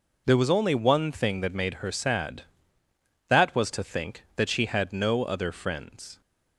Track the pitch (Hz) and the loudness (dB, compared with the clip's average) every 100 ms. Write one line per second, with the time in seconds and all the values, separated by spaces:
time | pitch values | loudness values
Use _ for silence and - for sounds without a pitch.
0 | _ _ - 127 127 190 214 131 113 151 | _ _ 2 4 4 2 2 2 4 4
1 | 156 - 110 95 92 95 92 90 98 - | 0 -2 -2 0 -4 -2 -4 -4 -8 -4
2 | 135 117 71 64 - _ _ _ _ _ | -2 -2 -4 -10 -20 _ _ _ _ _
3 | _ _ _ 135 180 127 107 - 98 90 | _ _ _ 4 6 2 -2 -4 -6 -6
4 | 82 - _ - 110 - 113 107 95 98 | -6 -12 _ -4 -2 0 0 0 -2 0
5 | 104 117 123 92 85 - 98 78 50 - | 0 0 -2 -4 -4 -4 -6 -6 -10 -18
6 | - - _ _ _ | -20 -20 _ _ _